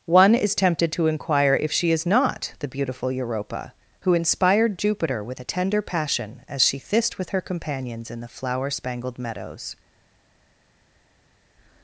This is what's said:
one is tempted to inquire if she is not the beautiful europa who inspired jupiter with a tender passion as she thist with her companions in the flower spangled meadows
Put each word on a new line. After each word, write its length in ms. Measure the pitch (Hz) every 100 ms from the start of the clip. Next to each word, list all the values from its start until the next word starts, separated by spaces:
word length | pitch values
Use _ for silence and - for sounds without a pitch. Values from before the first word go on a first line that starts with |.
one 280 | - 175 196
is 220 | 226 202
tempted 360 | - 185 165 160
to 120 | -
inquire 500 | 160 156 - 147 143
if 160 | 135 156
she 200 | - 170
is 160 | 160 170
not 480 | 214 285 - - -
the 100 | 135
beautiful 440 | 135 135 127 131
europa 600 | 131 120 110 - 82 - _ _ _
who 140 | 185
inspired 640 | 175 170 - 180 208 226 185
jupiter 440 | 208 208 156 117
with 160 | 107 131
a 60 |
tender 380 | - - 185 208
passion 600 | 202 170 151 - 107 - -
as 160 | 139
she 140 | - 139
thist 400 | - 220 - -
with 120 | 185
her 120 | 190
companions 680 | - 175 156 139 127 117 117
in 120 | 120
the 60 | 117
flower 420 | - 127 127 139
spangled 480 | - 131 123 123 120
meadows 580 | 123 104 98 78 - - _ _ _ _ _ _ _ _ _ _ _ _ _ _ _ _ _ _ _ _